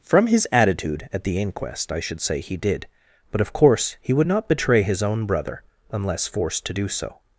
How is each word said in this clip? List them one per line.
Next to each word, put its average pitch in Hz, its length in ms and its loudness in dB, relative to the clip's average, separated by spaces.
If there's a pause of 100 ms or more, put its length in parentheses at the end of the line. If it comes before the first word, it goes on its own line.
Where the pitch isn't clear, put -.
From 202 240 4
his 226 240 2
attitude 90 600 2
at 95 100 -6
the 92 160 -2
inquest - 520 -6
I 78 80 -4
should 82 220 -8
say 73 200 -4
he 92 160 -8
did, 78 300 -2 (440)
but - 100 0
of - 120 0
course - 480 4
he - 120 -2
would 151 140 2
not 202 220 -2
betray 123 340 2
his 92 200 -2
own 110 240 -2
brother 85 380 -4 (280)
unless 98 360 -4
forced - 380 -4
to 92 80 -8
do 98 160 -2
so. - 300 -8 (220)